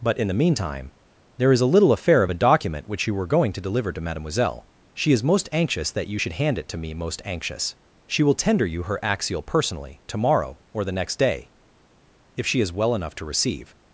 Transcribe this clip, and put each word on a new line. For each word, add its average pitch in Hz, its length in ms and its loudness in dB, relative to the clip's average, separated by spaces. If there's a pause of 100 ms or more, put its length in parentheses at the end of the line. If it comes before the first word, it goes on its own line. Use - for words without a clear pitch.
But 117 160 0
in 110 100 0
the 95 60 0
meantime, 90 600 0 (440)
there 127 140 4
is 123 100 6
a 123 60 4
little 165 260 6
affair 131 300 4
of 90 80 0
a 85 100 -4
document 104 480 2
which 101 180 -4
you 110 80 0
were 95 120 -2
going 123 260 2
to 95 100 -8
deliver 98 300 -2
to 80 100 -8
Mademoiselle. 80 680 -4 (260)
She - 180 0
is 113 100 4
most 175 300 0
anxious 151 400 -2
that 87 160 -4
you 104 100 -4
should 92 180 -2
hand 139 240 0
it 73 120 -8
to 85 80 -6
me, 80 160 -6
most 82 320 -6
anxious. - 500 -8 (300)
She - 180 0
will 143 120 6
tender 196 300 2
you 85 180 -4
her 98 200 -4
axial 98 380 -2
personally, 76 680 -4
tomorrow 107 520 0 (140)
or 104 120 -2
the 92 60 -4
next 92 260 -4
day, 87 340 0 (840)
if - 120 -4
she 127 140 0
is 90 120 0
well 110 220 0
enough 85 220 -4
to 82 80 -10
receive." 76 500 -4 (180)